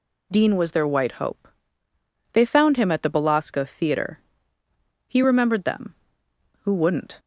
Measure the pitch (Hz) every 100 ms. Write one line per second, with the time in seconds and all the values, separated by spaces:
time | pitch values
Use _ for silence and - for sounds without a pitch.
0 | _ _ _ 202 214 196 170 165 151 139
1 | 123 - - - _ _ _ _ _ _
2 | _ _ _ 226 240 294 302 262 196 156
3 | 156 156 151 151 - 143 139 - 160 135
4 | - - _ _ _ _ _ _ _ _
5 | _ 247 262 247 240 226 - - - _
6 | _ _ _ _ _ _ - 196 165 165
7 | - -